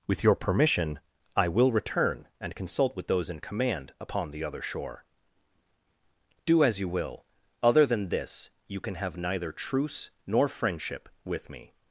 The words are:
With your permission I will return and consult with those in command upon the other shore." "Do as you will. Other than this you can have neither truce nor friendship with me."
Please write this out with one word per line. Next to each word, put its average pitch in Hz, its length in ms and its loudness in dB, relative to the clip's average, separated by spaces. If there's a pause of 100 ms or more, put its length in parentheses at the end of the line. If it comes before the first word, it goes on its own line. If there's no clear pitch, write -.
With - 160 0
your 107 120 8
permission 92 640 2 (360)
I 92 120 4
will 117 240 4
return 107 560 -2 (120)
and 98 160 -8
consult 123 400 -2
with 92 120 -8
those 90 220 0
in 80 100 -8
command 101 600 -4
upon 87 320 -4
the 76 120 -6
other 71 180 -6
shore." 69 440 -8 (1400)
"Do 160 160 6
as 110 160 2
you 95 100 -2
will. 80 360 -4 (360)
Other 123 240 8
than 107 240 -2
this 80 400 -4 (180)
you 98 140 -6
can 101 140 -6
have 87 200 -6
neither 87 360 -4
truce - 580 -4 (160)
nor 117 220 2
friendship 87 600 -4 (160)
with - 280 -6
me." 62 240 -18 (160)